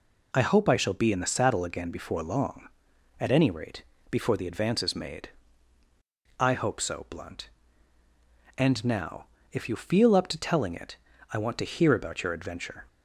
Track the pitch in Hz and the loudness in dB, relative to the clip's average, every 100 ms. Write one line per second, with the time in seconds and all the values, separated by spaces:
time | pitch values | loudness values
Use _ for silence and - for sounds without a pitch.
0 | _ _ _ 135 120 202 202 120 - 92 | _ _ _ 0 4 4 4 2 2 2
1 | 113 95 85 - 127 104 87 87 85 - | 2 2 -2 2 2 2 -4 -6 -6 -8
2 | - 87 80 123 117 - - _ _ _ | -6 -4 -2 -2 -2 -6 -20 _ _ _
3 | _ _ 117 139 139 82 - - - _ | _ _ 2 4 4 0 -12 -14 -20 _
4 | - 120 - 98 90 - 107 120 92 - | -4 -2 0 0 -2 -2 -2 -2 -4 -6
5 | 73 78 - - _ _ _ _ _ _ | -10 -12 -16 -20 _ _ _ _ _ _
6 | _ _ _ - 127 123 110 - - - | _ _ _ 0 0 2 -2 -4 -6 -6
7 | - 82 - - - _ _ _ _ _ | -10 -14 -12 -16 -18 _ _ _ _ _
8 | _ _ _ _ _ - 135 117 120 107 | _ _ _ _ _ 0 2 2 0 -2
9 | 80 50 - _ _ - - 110 - 180 | -4 -10 -18 _ _ -10 -6 -8 2 6
10 | 233 190 180 156 - 165 98 85 - - | 8 6 2 -8 0 0 0 -6 -12 -18
11 | _ _ - 110 113 - 95 - 165 107 | _ _ -8 -4 -4 -4 -6 4 6 6
12 | 82 82 90 85 90 87 - - - _ | 2 -4 -4 -4 -6 -10 -10 -14 -20 _